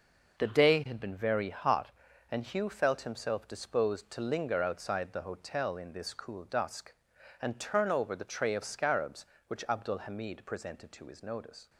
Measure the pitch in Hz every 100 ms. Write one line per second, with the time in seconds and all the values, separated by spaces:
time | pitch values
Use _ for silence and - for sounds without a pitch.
0 | _ _ _ _ 113 123 147 156 139 113
1 | 104 95 110 107 98 - 139 95 - -
2 | - - _ 117 117 190 208 - 143 135
3 | 120 110 - 110 - 104 - 123 110 101
4 | - - 117 160 147 95 90 85 - 98
5 | 92 90 87 90 - 143 123 90 87 87
6 | 85 - - 98 85 123 92 - - _
7 | _ _ - - 123 117 - 208 202 156
8 | 104 95 101 - 120 104 - - 147 123
9 | 73 - - - _ 113 - 110 110 95
10 | - 101 110 90 - 101 90 80 82 -
11 | 67 73 104 113 85 - -